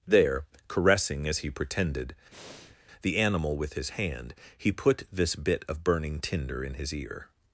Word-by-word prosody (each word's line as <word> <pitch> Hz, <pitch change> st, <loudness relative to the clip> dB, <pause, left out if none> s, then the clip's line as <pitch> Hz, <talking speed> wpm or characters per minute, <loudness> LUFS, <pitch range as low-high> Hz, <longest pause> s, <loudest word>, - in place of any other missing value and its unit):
There, 65 Hz, +3 st, +6 dB, 0.2 s
caressing 75 Hz, -7 st, +4 dB
as 75 Hz, -, +1 dB
he -, -, -5 dB
pretended, 75 Hz, -10 st, -3 dB, 0.9 s
the 95 Hz, +2 st, +1 dB
animal 90 Hz, -9 st, +3 dB
with 75 Hz, 0 st, -5 dB
his -, -, -4 dB
hand, -, -, -4 dB, 0.2 s
he 105 Hz, -, +2 dB
put 135 Hz, +7 st, +2 dB
this 90 Hz, -3 st, +1 dB
bit 75 Hz, -, 0 dB
of 80 Hz, +1 st, -6 dB
burning 80 Hz, -3 st, +1 dB
tinder 65 Hz, -9 st, -3 dB
in 70 Hz, 0 st, -6 dB
his 70 Hz, 0 st, -5 dB
ear. 70 Hz, -2 st, -9 dB
75 Hz, 160 wpm, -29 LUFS, 70-90 Hz, 0.9 s, There